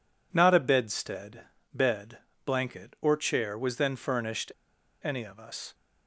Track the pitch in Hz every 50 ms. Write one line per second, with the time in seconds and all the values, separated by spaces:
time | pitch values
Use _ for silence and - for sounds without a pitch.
0 | _ _ _ _ _ _ - 160 175 185 180 170 135 123 139 131 117 107 - -
1 | - - 101 92 98 107 110 - - _ _ _ _ _ - 123 135 127 110 101
2 | 104 113 - - _ _ _ _ _ - 131 127 131 123 - 95 95 120 - _
3 | - 151 151 147 - - 151 131 113 104 104 110 131 127 120 - 147 139 135 123
4 | - - 131 120 113 113 113 - - - - _ _ _ _ _ _ _ _ _
5 | - 160 135 127 110 101 98 104 110 113 - - - - - _ _ _ _ _
6 | _